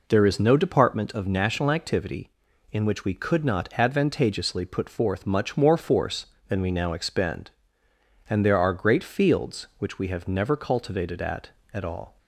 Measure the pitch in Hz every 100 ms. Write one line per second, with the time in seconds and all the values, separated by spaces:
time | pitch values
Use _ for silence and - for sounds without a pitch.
0 | _ 110 101 92 104 139 185 - 123 110
1 | 104 110 95 95 104 - 143 160 - 104
2 | 98 - - _ _ _ _ 107 107 101
3 | 101 90 - 170 147 92 - - 123 143
4 | 147 - 117 95 - 92 87 - - -
5 | 113 95 95 98 - - 143 160 - 113
6 | - - - _ _ 98 92 90 87 80
7 | - - 87 - - _ _ _ _ _
8 | _ _ - 107 101 98 90 90 107 135
9 | - - 196 120 - - - _ 101 -
10 | 92 90 92 95 107 147 - 123 - 92
11 | 87 90 85 85 - _ _ 107 87 82
12 | - _